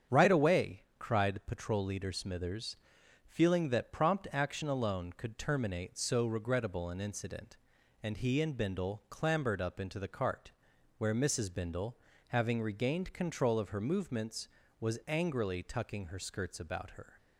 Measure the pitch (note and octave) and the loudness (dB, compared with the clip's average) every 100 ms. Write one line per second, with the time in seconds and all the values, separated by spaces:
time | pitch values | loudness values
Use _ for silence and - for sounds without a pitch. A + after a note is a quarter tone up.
0 | _ C3 F#3+ F3 D3+ F3 F#2+ F#2+ _ _ | _ 6 8 8 6 6 2 -6 _ _
1 | - A2 G2+ G2 - - - G#2 G2 F#2+ | 2 4 4 0 -8 -8 -2 0 0 -2
2 | F#2+ - G2 F2+ F2 G#2 - - _ _ | -4 -4 -4 -4 -4 -4 -8 -12 _ _
3 | - - - - E3+ F3 D#3+ A#2 - - | -20 -20 -14 4 4 4 2 0 -2 2
4 | D#3 G3 - C#3+ C#3+ - D3+ C3+ A2 F#2+ | 4 4 0 -2 -2 -2 -2 0 0 0
5 | F2 - A#2 - - D3 A2 F2+ F2+ - | -4 -6 -8 -6 -2 0 0 -2 -6 -6
6 | - B2 A#2+ A2 G#2+ B2+ G#2+ F2+ E2+ F2+ | 0 2 2 -2 0 0 0 -4 -4 -4
7 | G#2 - F#2 - - - _ _ _ _ | -4 -6 -10 -10 -14 -20 _ _ _ _
8 | A2 G2 B2 C3+ D#3+ B2 G2+ F#2 F#2 G#2 | -6 -2 0 2 0 0 -2 0 -2 -4
9 | _ - D#3+ D#3+ B2+ F#2+ F2+ - F#2+ G2+ | _ -4 0 2 0 0 -2 -4 -8 -6
10 | F#2+ - B2 - - _ _ _ _ _ | -8 -2 -2 -2 -12 _ _ _ _ _
11 | A2 A2 C#3+ - G2 F2+ E2+ E2+ G#2+ - | 0 2 2 0 -2 -2 -4 -4 -6 -8
12 | _ - _ A#2+ A2+ A#2 A2 G#2 B2 E3+ | _ -20 _ 0 2 0 -2 0 0 0
13 | F#3 - F3 - B2+ A2+ G#2 G#2 A2+ G3 | -4 -4 -4 2 2 2 0 -2 0 -2
14 | F3+ A#2 A2 - - - _ _ A2+ A#2 | 0 -4 -4 -8 -12 -18 _ _ -2 -2
15 | - D#3 F3 B2+ G2+ F2+ - B2 G#2+ G#2+ | -2 0 0 0 0 -2 -4 -6 -4 -6
16 | F2+ F#2 - - F2+ - D#2+ F2+ - - | -6 -8 -8 -6 -6 -6 -6 -6 -6 -14
17 | - - _ | -18 -20 _